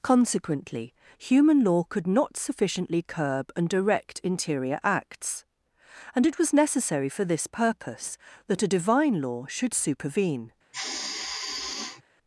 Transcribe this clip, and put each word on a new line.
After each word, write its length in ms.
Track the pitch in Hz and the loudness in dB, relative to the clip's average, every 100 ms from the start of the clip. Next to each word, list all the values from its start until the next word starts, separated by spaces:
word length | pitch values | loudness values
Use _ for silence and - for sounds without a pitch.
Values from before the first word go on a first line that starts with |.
Consequently 920 | - 254 233 185 - 143 - 123 117 _ - _ | 4 4 4 0 -2 -6 -4 -10 -10 _ -20 _
human 460 | - 262 302 294 | 2 6 8 6
law 200 | 208 175 | 6 4
could 240 | 175 208 170 | 0 -4 0
not 300 | 208 - - | 0 0 -4
sufficiently 640 | - - 196 - 180 165 | -8 -2 -2 -2 -2 -4
curb 500 | - - 143 135 131 - | -4 -4 -2 -2 -4 -2
and 120 | 170 | 0
direct 520 | 190 196 196 - - | 2 2 0 -4 -8
interior 600 | 180 180 - 143 131 143 | -4 -4 -2 -2 -2 -2
acts; 640 | - 185 - - - - _ _ _ _ _ - - 262 | 0 -2 -4 -12 -10 -10 _ _ _ _ _ -20 -4 2
and 100 | 302 | 2
it 120 | 285 | 2
was 160 | 320 | 2
necessary 560 | 294 302 269 - 151 139 | 4 4 2 0 -2 -2
for 160 | - 185 | -2 -2
this 220 | 160 - | -2 -4
purpose 720 | - 226 220 - 113 - - - - - | 0 0 0 -10 -10 -12 -14 -20 -20 -4
that 140 | 190 | 0
a 60 | 190 | 2
Divine 520 | 185 175 254 311 185 | 2 4 4 4 2
law 260 | 131 120 135 | -2 -6 -8
should 280 | - 247 | -4 -2
supervene. 800 | - - 135 147 202 190 131 117 _ _ - - - - - - - - - - - - - _ _ | -2 -2 -2 -2 0 0 -2 -6 _ _ -10 -8 -8 -8 -10 -10 -10 -10 -8 -10 -10 -12 -14 _ _